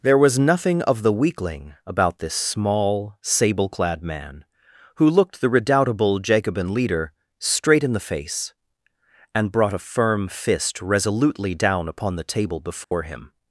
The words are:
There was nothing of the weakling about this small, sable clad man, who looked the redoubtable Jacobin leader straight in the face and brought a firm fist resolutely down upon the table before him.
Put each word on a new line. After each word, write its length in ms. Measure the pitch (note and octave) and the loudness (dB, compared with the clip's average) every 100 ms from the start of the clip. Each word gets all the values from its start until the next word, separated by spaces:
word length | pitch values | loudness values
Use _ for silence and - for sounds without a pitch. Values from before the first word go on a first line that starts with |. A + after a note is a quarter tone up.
There 140 | C3 C#3 | 4 6
was 220 | C#3+ B2+ | 6 4
nothing 420 | C#3+ F3 F3+ F3 | 2 2 2 0
of 200 | - A#2 | 0 2
the 100 | A2 | 2
weakling 640 | G#2 D3+ - F2+ D2 D2 D2 | 2 0 -2 -8 -8 -14 -18
about 340 | - F#2+ F2+ - | -6 0 0 0
this 140 | D#2+ | -8
small, 840 | - - G#2+ G#2 G#2 G2+ G#2 G#2 - | -4 -4 -2 -2 0 0 -2 -6 -12
sable 480 | - - G#2+ G2 G2 | -4 2 2 2 -2
clad 320 | - F2 D#2+ | -2 -4 -2
man, 440 | E2 D2+ C#2+ C#2+ _ _ _ _ - | -6 -10 -12 -18 _ _ _ _ -20
who 120 | - D#3 | 2 4
looked 340 | F3 F#3 - | 4 2 0
the 80 | C3 | 2
redoubtable 680 | B2 A2 C#3 B2+ G#2 G#2 G2 | 2 4 2 2 2 2 2
Jacobin 560 | F#2+ A2 G#2+ F#2+ F2+ | 2 2 2 -4 -4
leader 380 | A2 B2 E2 D#2+ _ _ _ | -2 -2 -2 -4 _ _ _
straight 460 | - - - D3+ | -4 0 4 4
in 100 | C#3 | 4
the 60 | A2 | -2
face 560 | - D#2 D2+ - - _ _ _ _ _ _ _ _ | -4 -8 -6 -8 -10 _ _ _ _ _ _ _ _
and 160 | A2 G#2+ | -2 0
brought 240 | A2 G#2 | 2 0
a 40 | F#2+ | 0
firm 480 | - - A2+ G#2+ F#2+ | -4 0 0 0 -4
fist 540 | - - F2 - - | -6 -2 0 -2 -6
resolutely 720 | F#2 G2+ G#2+ G#2+ D3 - G2 | -2 0 0 0 0 0 -6
down 340 | F2 G#2 F#2 E2 | 0 0 0 -4
upon 280 | - G#2 | -6 -6
the 80 | F2 | -4
table 360 | - A2+ G#2 E2 | -6 -4 -4 -4
before 440 | D#2+ - - F2 | -8 -12 -6 -6
him. 280 | D#2 B1 B1+ _ _ | -6 -12 -16 _ _